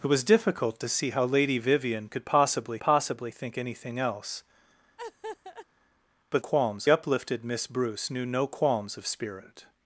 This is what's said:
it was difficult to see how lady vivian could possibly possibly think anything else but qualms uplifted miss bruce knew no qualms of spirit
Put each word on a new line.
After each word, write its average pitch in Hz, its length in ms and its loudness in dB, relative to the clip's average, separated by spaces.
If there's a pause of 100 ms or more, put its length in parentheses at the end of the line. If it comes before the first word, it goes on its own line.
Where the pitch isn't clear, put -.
it 147 40 0
was 139 160 4
difficult 185 560 4
to 120 100 -4
see 131 220 -2
how 127 140 2
lady 139 320 2
vivian 117 520 0
could - 160 -6
possibly 135 540 2
possibly 135 500 2
think 117 280 -10
anything 123 420 -6
else 110 440 -4 (1900)
but 139 140 0
qualms 120 500 0
uplifted 131 560 2
miss 120 220 -4
bruce 120 420 -4
knew 127 160 -4
no 127 220 0
qualms 117 500 0
of 104 80 -14
spirit - 640 -10 (180)